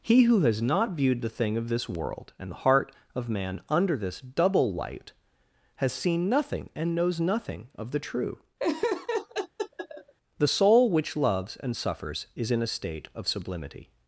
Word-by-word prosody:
He 240 +2 +7
who 235 -4 +6
has 115 -6 +3
not 150 - +2
viewed 130 -7 +1
the 115 - -2
thing 110 -1 -1
of 115 0 -3
this 120 +1 -1
world 85 -2 -6
and 95 -1 -9
the - - -10
heart 135 +1 +5 0.2
of 120 -2 -4
man 95 -3 -3
under 170 +1 +3
this 95 -5 -5
double 135 - +2
light - - -8 0.6
has 130 - 0
seen 170 +7 0
nothing 285 +5 0
and 165 +2 -1
knows 170 0 +1
nothing 185 - -2
of 115 +3 -9
the 150 - 0
true. - - -4 2.0
The 145 - +4
soul 225 - +7
which 155 -4 0
loves 95 -9 0
and 120 -3 -5
suffers - - -4
is 115 -1 -3
in 115 -1 +2
a - - 0
state 80 -8 -5
of - - -9
sublimity. 90 -3 -4
130 Hz, 170 wpm, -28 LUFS, 115-175 Hz, 2.0 s, He